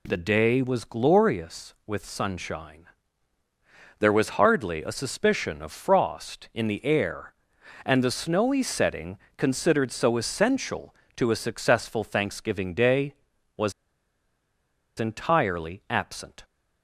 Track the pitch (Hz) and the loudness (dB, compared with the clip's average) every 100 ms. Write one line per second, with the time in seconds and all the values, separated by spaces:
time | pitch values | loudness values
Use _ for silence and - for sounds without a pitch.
0 | - 98 85 107 113 127 127 123 - 117 | -4 -4 2 2 4 2 0 -4 -6 0
1 | 131 190 220 104 80 - - _ - 104 | 4 6 4 -2 -8 -16 -18 _ -6 -6
2 | - - 104 92 - 82 80 78 82 _ | -6 -4 -4 -4 -8 -10 -10 -20 -20 _
3 | _ _ _ _ _ _ _ - - _ | _ _ _ _ _ _ _ -20 -20 _
4 | 107 107 104 - 208 220 95 80 82 - | 4 4 2 4 4 4 0 -6 -6 -8
5 | 135 - 214 - - 76 78 - - 190 | -8 0 0 0 -4 -6 -12 -8 2 4
6 | 95 73 - - - - 110 104 135 151 | 4 -4 -14 -16 -12 -4 -2 -2 0 0
7 | 92 71 - _ _ _ - - - 131 | 0 -6 -14 _ _ _ -20 -10 2 4
8 | 123 - - 170 247 277 240 - 90 80 | 4 -2 0 0 2 0 -2 0 0 -2
9 | 82 98 _ - 139 127 175 151 131 - | -10 -12 _ -2 -2 0 2 2 0 0
10 | 123 117 110 - 254 269 - 80 73 _ | 0 0 -4 0 2 2 -4 -8 -10 _
11 | _ - 120 110 120 - - 117 - 113 | _ -2 0 0 -2 -2 2 2 2 -6
12 | 101 104 101 - - 101 92 85 120 135 | -2 0 -2 -4 -6 -4 -4 2 2 2
13 | 143 _ _ _ _ - 104 - _ _ | -2 _ _ _ _ -4 -4 -4 _ _
14 | _ _ _ _ _ _ _ _ _ - | _ _ _ _ _ _ _ _ _ -6
15 | 110 - - 165 110 87 80 95 _ 117 | -6 -4 2 2 2 -2 -6 -12 _ -2
16 | - - - - - _ _ _ | -2 -12 -16 -18 -20 _ _ _